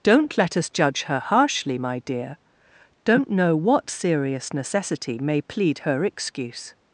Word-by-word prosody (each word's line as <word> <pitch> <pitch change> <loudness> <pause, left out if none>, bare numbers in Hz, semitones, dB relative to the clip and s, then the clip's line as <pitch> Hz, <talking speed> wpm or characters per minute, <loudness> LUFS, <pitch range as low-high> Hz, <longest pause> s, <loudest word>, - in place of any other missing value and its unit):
"Don't 270 +8 +5
let 190 -5 +2
us 165 - 0
judge 145 -6 +1
her 135 -3 -1
harshly, 210 - +2
my 125 0 -4
dear: 135 +3 -7 0.7
don't 240 +4 +4
know 180 -5 +3
what 235 - +2
serious 140 -8 -2
necessity 145 - -3
may 145 +2 -1
plead 180 -8 -1
her 150 +3 -1
excuse. 130 - -6
155 Hz, 145 wpm, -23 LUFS, 135-205 Hz, 0.7 s, Don't